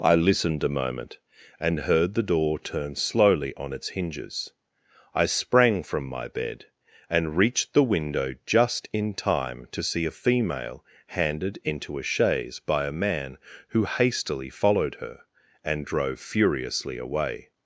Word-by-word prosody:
I 85 - +7
listened 85 -3 +3
a - - +3
moment, 65 -3 -4 0.4
and 80 -1 0
heard 85 +7 +2
the 115 - +2
door 80 -5 +1
turn 75 -1 -6
slowly 90 - +4
on 70 0 -8
its 65 - -5
hinges. 85 -5 -5 0.6
I - - +3
sprang 120 -6 +4
from 70 - -4
my 65 -1 -6
bed, - - -6 0.4
and 80 -1 0
reached 110 +7 +3
the 145 - +7
window 75 - -1
just 120 +1 +3
in 105 -1 -2
time 65 -11 -2
to - - -5
see 85 -1 0
a 80 - -5
female 120 - 0 0.2
handed 85 +4 -2
into 75 -2 -4
a - - -8
chaise - - +1
by 70 -2 0
a 75 +3 -5
man 75 -11 -2 0.3
who 110 -2 +2
hastily 105 - 0
followed 100 +9 +2
her, - - -10 0.4
and 75 -1 -2
drove 65 -2 -2
furiously 65 -1 0
away. 60 0 -4
80 Hz, 150 wpm, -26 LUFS, 70-100 Hz, 0.6 s, I